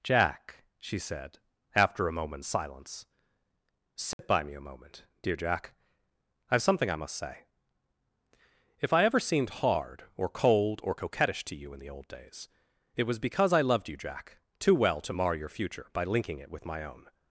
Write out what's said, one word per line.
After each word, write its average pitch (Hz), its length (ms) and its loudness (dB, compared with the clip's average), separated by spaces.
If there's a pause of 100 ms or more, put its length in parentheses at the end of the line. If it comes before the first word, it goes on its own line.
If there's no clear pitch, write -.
"Jack," - 600 2 (160)
she - 180 -8
said, 73 400 -10 (380)
after 101 320 4
a 82 60 -2
moment's 73 340 -6
silence, 69 580 -6 (920)
"sit - 320 -10
by 90 140 4
me 71 140 -10
a 71 60 -12
moment; 67 440 -16 (160)
dear 90 140 0
Jack: 85 400 -4 (760)
I've 120 140 4
something 180 260 2
I 85 60 0
must 76 200 -8
say. - 280 -10 (1400)
If 143 140 0
I 170 120 6
ever 233 140 4
seemed 139 420 0
hard, 76 440 0 (120)
or 92 100 0
cold, 107 560 4
or 92 120 -2
coquettish - 500 -2
to - 100 -8
you 71 160 -12
in 69 80 -14
the 69 100 -12
old 69 180 -12
days, - 420 -16 (460)
it 123 80 0
was 117 160 -2
because 170 340 2
I 160 80 6
loved 123 280 2
you, 73 80 -10
Jack, - 420 -12 (200)
too 196 140 6
well 95 280 4
to - 120 -8
mar 90 220 2
your 76 140 -8
future - 440 -8
by 90 100 -2
linking 92 360 -2
it 69 100 -16
with 80 160 -10
my 80 180 -6
own. 65 280 -12 (200)